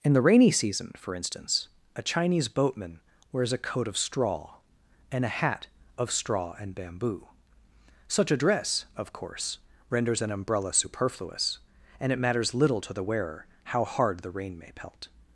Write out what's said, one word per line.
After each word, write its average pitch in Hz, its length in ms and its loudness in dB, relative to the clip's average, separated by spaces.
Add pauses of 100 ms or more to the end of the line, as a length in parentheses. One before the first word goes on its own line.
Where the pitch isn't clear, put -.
In 147 100 6
the 131 80 8
rainy 220 280 10
season, - 460 0
for - 180 -10
instance, - 540 -4 (280)
a - 60 -6
Chinese 170 460 2
boatman 104 540 -2 (300)
wears 123 220 0
a 127 40 -2
coat 120 300 -2
of 101 100 -4
straw, 92 580 -2 (560)
and 127 120 0
a 113 180 -2
hat 135 260 -2 (280)
of 123 140 -2
straw 87 500 -2
and 98 140 -10
bamboo. 90 540 -6 (800)
Such - 240 2
a 147 60 4
dress, 165 480 0 (120)
of - 160 -8
course, - 460 -8 (320)
renders 120 320 0
an 110 80 -2
Umbrella 98 420 -2
superfluous, - 840 -2 (400)
and 131 120 0
it 127 80 0
matters 120 360 0
little 127 260 4
to - 120 -12
the 95 100 -4
wearer 92 420 -4 (200)
how 120 200 0
hard 101 360 0
the 92 100 -8
rain 95 260 -8
may 82 160 -18
pelt. - 340 -14 (280)